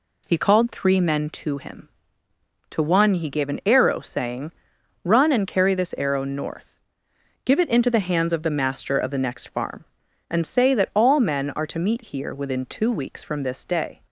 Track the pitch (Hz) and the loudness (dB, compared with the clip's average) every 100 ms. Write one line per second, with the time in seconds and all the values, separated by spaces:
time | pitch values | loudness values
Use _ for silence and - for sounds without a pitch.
0 | _ _ _ 170 - 208 240 - 185 190 | _ _ _ 0 4 4 4 0 2 4
1 | 170 151 151 - - 143 - - - _ | 2 0 -2 -4 -4 -4 -8 -16 -20 _
2 | _ _ _ _ _ _ _ - 151 185 | _ _ _ _ _ _ _ -4 2 4
3 | 208 185 156 147 143 147 196 262 180 - | 4 2 0 -2 -2 -2 2 4 4 0
4 | - - 123 123 151 _ _ _ _ _ | -4 -4 -4 -6 -8 _ _ _ _ _
5 | 175 226 311 247 196 185 190 185 180 - | 2 4 4 2 0 0 2 0 -2 -4
6 | 139 139 135 139 117 - _ _ _ _ | -2 -2 -2 -4 -6 -10 _ _ _ _
7 | _ _ _ _ - 285 349 240 240 220 | _ _ _ _ 0 2 4 2 4 0
8 | 180 170 165 165 160 147 131 135 - 139 | 2 0 2 0 0 0 -2 -2 -2 0
9 | 131 135 131 - - - - - - _ | 0 -2 -2 -6 -8 -6 -6 -8 -20 _
10 | _ _ _ 170 165 - 262 247 - 208 | _ _ _ -4 0 0 2 2 0 2
11 | 240 294 196 143 139 - 156 165 185 233 | 2 4 2 0 -2 -4 -4 -2 -2 -4
12 | - 135 143 135 139 127 127 - 226 202 | -6 -8 -8 -6 -4 -4 -6 -2 -2 -2
13 | 135 - - 151 131 131 - 175 - - | -6 -10 -8 -4 -4 -6 -4 -4 -4 -10
14 | _ | _